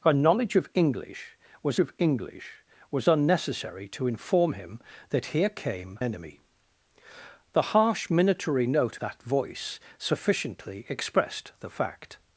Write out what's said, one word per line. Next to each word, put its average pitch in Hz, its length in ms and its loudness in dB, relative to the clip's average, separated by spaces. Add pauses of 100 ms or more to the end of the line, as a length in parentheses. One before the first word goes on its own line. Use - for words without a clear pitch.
A 156 100 6
knowledge 170 420 4
of 175 180 4
English 139 640 -2 (240)
was 139 180 0
of 151 180 2
English - 680 -2 (260)
was 139 180 2
unnecessary 143 840 2
to - 180 -4
inform 165 460 2
him 92 280 -12 (280)
that 135 180 -2
here 175 220 0
came 95 540 -8
enemy. 85 380 -8 (1120)
The - 200 0
harsh, 214 360 2
minatory 165 580 2
note 131 320 0
that - 240 -8
voice 120 580 -4 (160)
sufficiently 117 920 -4
expressed - 720 -2
the - 100 -10
fact. - 480 -6 (180)